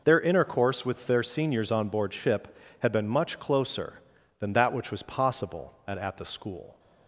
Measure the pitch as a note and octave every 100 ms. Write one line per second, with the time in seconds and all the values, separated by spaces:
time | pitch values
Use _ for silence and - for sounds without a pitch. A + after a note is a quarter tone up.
0 | - E3 E3 F3+ D#3 - B2 C3+ B2+ A#2+
1 | - B2 A#2 - D#3 A#2 G#2 A2 G#2 G#2+
2 | G2+ - C3+ G2+ - - - - A#2+ G#2+
3 | G#2+ C3 E3+ - - C#3 B2+ - E2+ -
4 | - _ _ _ G#2 G#2 A#2+ B2 - G#2
5 | - - C3 - F2+ E2 C2+ - - G2
6 | G2 - - - G#2+ F2+ - - _ _